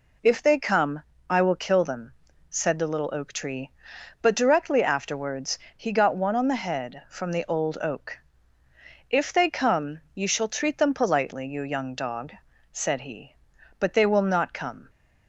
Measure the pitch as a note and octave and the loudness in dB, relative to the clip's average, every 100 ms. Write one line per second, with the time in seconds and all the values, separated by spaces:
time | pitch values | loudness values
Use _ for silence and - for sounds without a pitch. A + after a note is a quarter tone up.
0 | _ _ A3+ A#3 D4 D4 - F#3+ D3 D3+ | _ _ 2 4 2 2 2 2 2 -2
1 | _ _ - F#3 F#3 F3 - F#3+ D#3 B2 | _ _ 0 2 2 0 2 2 2 -6
2 | A#2 - _ _ _ - F3 D#3+ D#3+ D#3 | -12 -20 _ _ _ -4 -2 0 -2 -2
3 | D3 D3+ C#3+ - C#3+ C3 C3 _ - - | -4 -6 -8 -8 -8 -8 -10 _ -20 -20
4 | - _ A3+ A3 B3 D#4+ - C4+ E3+ C#3+ | -20 _ 2 4 4 4 2 0 2 0
5 | - C#3+ C#3 C3+ C3 - - _ A3+ G#3+ | -2 -6 -6 -6 -6 -10 -10 _ -2 2
6 | G#3 F#3 F#3+ A3+ C4 B3+ F#3 D3 B2 C3+ | 2 2 0 0 0 -2 -2 -4 -6 -12
7 | - - F3+ E3+ - E3 D#3 D#3 D#3+ C3+ | -18 -8 -4 -4 -2 -2 -2 -2 -4 -6
8 | - - _ _ _ _ _ _ - - | -10 -16 _ _ _ _ _ _ -20 -20
9 | _ C4 C#4+ F4+ F4 - C4 E3+ D3 D#3 | _ 0 2 2 2 2 2 2 0 -10
10 | _ - G3 - A3 - D4+ D4 D4 C4+ | _ -4 -2 0 -2 -2 -4 2 0 2
11 | A3 D3 C3 C3+ C3 C#3+ C#3 C#3 C3 B2+ | 2 2 0 -6 -8 -6 -4 -4 -6 -6
12 | B2+ A#2 C#3+ - _ _ _ - - C3+ | -6 -6 -10 -16 _ _ _ -6 -4 -4
13 | C3 G#2+ C#3 _ _ _ - _ F#3+ A3+ | -6 -16 -18 _ _ _ -20 _ 0 4
14 | G#3 G#3 G3 F3+ D3+ - D3+ - - _ | 4 4 2 0 0 -6 -10 -10 -20 _
15 | _ _ | _ _